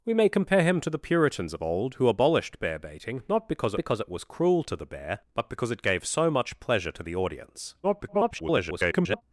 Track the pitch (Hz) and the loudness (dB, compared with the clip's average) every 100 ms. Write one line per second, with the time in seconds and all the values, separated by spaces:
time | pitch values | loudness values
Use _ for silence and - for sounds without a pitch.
0 | - 226 208 202 - 196 165 180 160 156 | 2 4 4 4 4 4 4 2 0 -6
1 | - 170 147 - 85 78 80 87 131 - | 0 4 4 2 -6 -4 -2 0 -2 2
2 | 123 101 139 147 - - 87 78 78 76 | 2 6 4 4 -2 -6 -6 -6 -10 -12
3 | - 127 - 214 - 156 113 104 - 113 | -10 -10 -2 -2 -2 -2 -2 -2 -2 -2
4 | - 85 - - 180 180 - 87 78 - | -2 -8 -10 0 2 2 0 -8 -8 -10
5 | 73 101 _ - - - 120 117 101 90 | -6 -8 _ -6 -6 -6 -4 -2 0 0
6 | - - 165 139 - - - 113 85 - | 0 0 2 0 -2 -8 -2 0 -2 -8
7 | 85 87 92 71 - - - _ 190 202 | -6 -2 -2 -4 -16 -16 -16 _ -4 -4
8 | - 202 226 - 160 147 80 85 87 85 | -4 0 0 -2 0 0 0 -2 0 2
9 | 180 107 _ | 0 -2 _